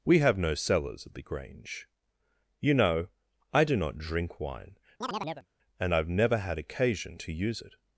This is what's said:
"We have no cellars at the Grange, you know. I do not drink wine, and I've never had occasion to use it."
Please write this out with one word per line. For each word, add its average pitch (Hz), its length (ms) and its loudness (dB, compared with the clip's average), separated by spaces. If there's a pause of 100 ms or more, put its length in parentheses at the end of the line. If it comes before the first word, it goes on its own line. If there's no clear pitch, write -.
"We 170 140 6
have 139 200 4
no 82 180 0
cellars 71 500 0
at - 80 -20
the - 80 -14
Grange, - 680 -12 (720)
you 143 140 2
know. 90 360 4 (440)
I 147 100 6
do 143 120 2
not 78 240 -2
drink 82 400 -4
wine, 69 380 -10 (1000)
and 90 140 2
I've 80 160 2
never 110 300 2
had 92 180 -4
occasion 87 640 -4
to - 140 -8
use 101 280 -4
it." - 160 -18 (220)